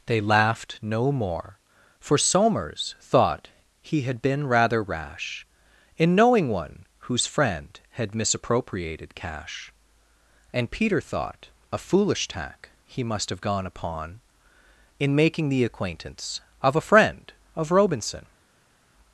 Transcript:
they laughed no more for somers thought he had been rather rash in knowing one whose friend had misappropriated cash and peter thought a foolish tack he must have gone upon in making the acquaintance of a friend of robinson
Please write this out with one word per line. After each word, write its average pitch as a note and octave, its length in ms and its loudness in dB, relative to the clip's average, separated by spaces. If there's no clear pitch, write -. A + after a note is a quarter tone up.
they A2+ 140 2
laughed G#2+ 600 2
no A2+ 300 0
more G2+ 480 -4
for - 180 2
somers C#3+ 840 0
thought G2+ 480 2
he D#3 200 -2
had A#2+ 200 -6
been C#3 260 0
rather A#2 340 4
rash E2 640 -10
in E3+ 200 4
knowing G#3+ 340 6
one F2+ 380 -6
whose B2 260 0
friend F2+ 520 -2
had G#2+ 240 -6
misappropriated G2+ 1000 -2
cash - 580 -12
and A#2+ 200 -4
peter G3 300 0
thought - 500 -8
a G#2+ 60 -6
foolish F3+ 500 0
tack - 420 -12
he - 180 -8
must A2+ 260 -4
have G2 120 -6
gone G2 260 -2
upon E2+ 540 -8
in C#3+ 160 2
making D#3+ 320 2
the C3 160 2
acquaintance - 760 -8
of C3+ 160 2
a D#3 100 -2
friend D3 460 4
of D#3+ 160 -2
robinson F3+ 540 0